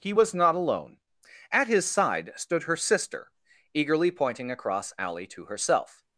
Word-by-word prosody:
"He 200 0 -4
was 220 0 +4
not 170 -2 +5
alone. 180 -1 -3 0.5
At 275 - +4
his 205 -6 +3
side 195 +1 +1
stood 170 -1 -2
her 165 0 -1
sister, 480 - -1 0.4
eagerly 155 +4 +2
pointing 125 -6 -3
across 125 - -4
alley 90 0 -6
to - - -17
herself. - - -1
170 Hz, 155 wpm, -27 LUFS, 145-200 Hz, 0.5 s, not